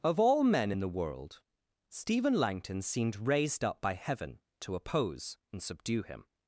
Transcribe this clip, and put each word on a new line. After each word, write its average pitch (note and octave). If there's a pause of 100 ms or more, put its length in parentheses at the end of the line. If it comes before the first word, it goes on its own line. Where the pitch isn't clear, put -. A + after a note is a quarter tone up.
Of E3
all C4
men C#3
in G2
the F#2+
world, D#2+ (480)
Stephen B3
Langton G2
seemed A2+
raised D3
up -
by F#2+
Heaven F2 (220)
to F#2
oppose F#2 (140)
and F#2+
subdue G#2+
him. A#1+ (220)